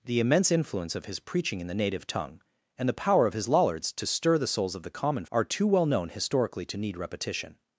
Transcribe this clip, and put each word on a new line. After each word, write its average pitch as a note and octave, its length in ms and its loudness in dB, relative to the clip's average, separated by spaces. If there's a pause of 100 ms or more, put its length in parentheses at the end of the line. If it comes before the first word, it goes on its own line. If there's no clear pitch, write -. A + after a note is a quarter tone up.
The A#2+ 140 0
immense C#3 320 4
influence B2+ 440 -2
of F#2 100 -6
his G2 140 -10
preaching D#3+ 420 -4
in F2 60 -6
the F2 80 -4
native G2 320 -2
tongue, D#2+ 340 -6 (360)
and B2+ 120 0
the B2 40 0
power F3+ 340 4
of F#2+ 60 0
his G#2 140 -4
Lollards A#2+ 460 2
to - 120 -8
stir E3 320 2
the C3+ 100 0
souls F#2+ 260 -2
of F2+ 100 -10
the F#2 60 -10
common C3+ 440 -2
are A#2 100 4
too - 240 0
well F#3 200 4
known G2 220 2
historically G#2+ 580 -2
to - 100 -10
need G2+ 200 -4
repetition. F2 600 -8 (220)